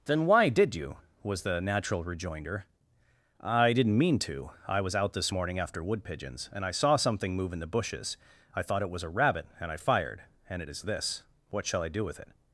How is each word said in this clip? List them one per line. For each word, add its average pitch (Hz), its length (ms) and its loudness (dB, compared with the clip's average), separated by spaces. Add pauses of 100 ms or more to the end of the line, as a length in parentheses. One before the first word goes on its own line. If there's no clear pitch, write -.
"Then 156 200 2
why 208 240 6
did 143 260 4
you?" 73 220 -6 (260)
was 101 200 -2
the 90 180 0
natural 98 420 0
rejoinder. 85 640 -6 (760)
"I 120 320 6
didn't 117 240 6
mean 151 240 4
to. 67 300 -6 (160)
I 98 140 0
was 95 140 -2
out 101 180 0
this 98 200 -2
morning 90 280 -2
after 85 240 -4
wood 101 220 -4
pigeons, 65 480 -10
and 98 120 -6
I 92 60 -2
saw 147 260 4
something 98 380 0
move 92 180 -2
in 87 60 -6
the 80 80 -6
bushes. 101 500 -4 (380)
I 90 80 -2
thought 101 200 -2
it 90 80 -4
was 87 120 -6
a 82 60 -6
rabbit 92 380 0 (120)
and 85 120 -6
I 78 60 -6
fired, 85 460 0 (260)
and 90 140 -6
it 76 80 -8
is - 140 -12
this. 90 400 -6 (260)
What 101 160 -4
shall 92 160 0
I 82 80 -4
do 104 140 -2
with 87 160 -6
it?" - 100 -16 (240)